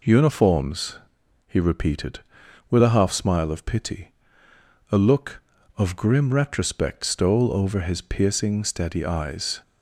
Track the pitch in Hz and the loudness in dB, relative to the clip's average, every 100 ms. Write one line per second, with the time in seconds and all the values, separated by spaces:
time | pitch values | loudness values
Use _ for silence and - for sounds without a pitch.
0 | - 113 151 - 104 82 67 80 - - | 4 4 4 4 4 4 -2 -8 -10 -12
1 | _ _ _ _ _ 95 85 78 80 71 | _ _ _ _ _ 0 0 0 -2 -4
2 | 65 - _ _ - - _ 120 117 113 | -8 -14 _ _ -20 -20 _ 4 4 4
3 | 95 - 98 87 80 78 - - - 95 | 2 0 0 0 -2 -6 -4 -6 -6 -12
4 | 87 _ _ _ _ _ _ _ _ 101 | -14 _ _ _ _ _ _ _ _ 2
5 | 101 139 - - _ _ _ - 95 90 | 4 2 -2 -18 _ _ _ -4 -4 0
6 | 107 131 139 135 143 - 90 - 78 - | 0 2 2 0 -2 -4 -6 -4 -4 -4
7 | - - 92 110 123 98 95 101 87 87 | -8 0 2 2 2 0 -2 -2 -4 -6
8 | - - 98 - 107 104 104 - 85 85 | -6 -2 0 0 -2 -2 -4 -6 -4 -4
9 | 76 82 73 - - - _ _ | -4 -4 -6 -8 -10 -10 _ _